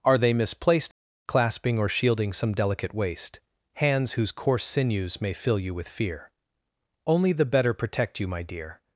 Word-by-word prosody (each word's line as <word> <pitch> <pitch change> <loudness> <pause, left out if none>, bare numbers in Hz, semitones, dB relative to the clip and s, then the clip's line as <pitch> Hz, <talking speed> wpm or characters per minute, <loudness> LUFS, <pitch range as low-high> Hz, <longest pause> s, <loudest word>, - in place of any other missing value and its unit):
Are 130 0 +6
they 120 -2 +4
misplaced 145 +8 +3 0.4
Clasping 120 -1 +2
or 105 - +1
shielding 110 -2 +1
some 110 +3 0
delicate 100 -1 -2
waist? 95 -6 -3 0.4
Hands 135 -4 +2
whose 110 -5 -1
coarse 130 -3 0
sinews 105 -10 0
may 100 -2 -2
fill 110 +2 -1
you 95 -1 -6
with 85 -1 -8
fear - - -6 0.8
Only 175 +4 +4
the 155 -3 +2
better 125 -2 +3
protect - - -3
you, 100 - -3
my 85 -2 -6
dear! 80 -2 -11
115 Hz, 170 wpm, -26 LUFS, 95-130 Hz, 0.8 s, Are